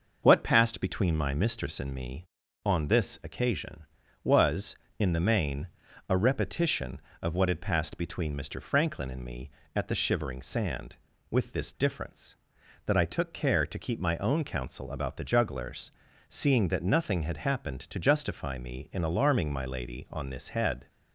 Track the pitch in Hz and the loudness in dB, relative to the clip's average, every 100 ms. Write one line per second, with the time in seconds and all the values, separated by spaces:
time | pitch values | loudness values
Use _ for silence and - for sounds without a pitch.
0 | _ _ 127 160 - 123 117 - 92 - | _ _ 6 6 6 4 4 0 -4 0
1 | 92 80 69 71 107 - 76 - 67 67 | 2 2 0 2 0 0 -4 -4 -4 -4
2 | 64 67 - _ _ _ 104 87 76 113 | -6 -8 -12 _ _ _ 0 0 4 2
3 | - - - - 123 104 - - - _ | 2 -4 -8 -4 -2 -2 -6 -14 -20 _
4 | _ _ 120 135 78 82 - - _ _ | _ _ 2 4 4 2 -4 -8 _ _
5 | 95 82 95 110 73 69 85 _ _ - | 2 4 2 2 0 -2 -6 _ _ -20
6 | - 95 110 123 101 - 170 - 64 - | 0 2 2 2 -2 0 0 0 -4 -8
7 | - - 90 87 90 87 - 85 78 - | -14 -6 -2 2 2 2 0 0 0 -4
8 | 85 - 80 71 69 - - 139 165 - | -6 -2 -2 -2 -6 -8 0 0 0 -2
9 | 65 64 62 60 64 - _ 104 - 95 | -6 -6 -8 -8 -10 -16 _ -4 -2 -2
10 | - 87 73 64 - 120 98 64 57 - | 0 0 0 -6 -4 -2 -2 -4 -8 -16
11 | _ _ _ 123 - 78 - - 139 - | _ _ _ -2 0 -4 -4 0 -2 -2
12 | - - - - _ _ - - - 95 | -12 -10 -14 -16 _ _ -20 -10 2 2
13 | 87 - 170 - 143 87 73 95 - 113 | 4 0 -2 0 2 2 0 -4 -4 -2
14 | 90 82 104 156 - 71 65 - 67 69 | 0 0 0 0 -2 -4 -4 -8 -8 -4
15 | 69 - 69 120 120 65 62 - - _ | -4 -4 2 2 2 -2 -6 -8 -12 _
16 | _ _ _ - 143 131 92 85 87 151 | _ _ _ 0 4 4 4 2 2 2
17 | - 90 78 78 139 135 76 65 - 98 | 2 0 0 -2 -2 -2 -4 -8 -8 0
18 | 87 147 - - 71 65 62 64 - 95 | 4 4 0 -4 -6 -6 -6 -8 -6 -2
19 | 82 90 143 127 78 69 65 65 60 62 | 0 2 2 2 0 -2 -4 -4 -6 -8
20 | - - 69 65 - 117 104 64 - _ | -8 -8 -6 -6 -4 -2 -2 -2 -10 _
21 | _ | _